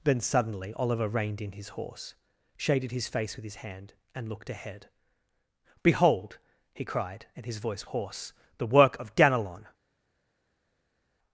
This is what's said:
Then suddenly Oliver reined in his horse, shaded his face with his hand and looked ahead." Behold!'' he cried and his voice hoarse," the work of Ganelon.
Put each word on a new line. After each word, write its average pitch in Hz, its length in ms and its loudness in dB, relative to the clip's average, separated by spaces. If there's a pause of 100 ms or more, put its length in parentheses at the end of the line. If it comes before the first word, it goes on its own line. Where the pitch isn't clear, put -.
Then 135 160 4
suddenly 110 540 -2
Oliver 120 340 0
reined 107 340 -2
in 101 100 -6
his 101 180 -12
horse, - 460 -10 (420)
shaded 131 340 0
his 120 160 -4
face 110 300 -4
with 110 80 -10
his 104 120 -10
hand 98 380 -14 (200)
and 117 160 -6
looked 107 180 -8
ahead." 101 400 -12 (920)
Behold!'' 131 560 4 (360)
he 123 120 -8
cried 98 400 -6 (100)
and 110 80 -14
his 110 140 -6
voice 104 280 -6
hoarse," - 500 -8 (240)
the 127 80 -2
work 135 320 8
of 117 160 -14
Ganelon. 107 540 4 (1700)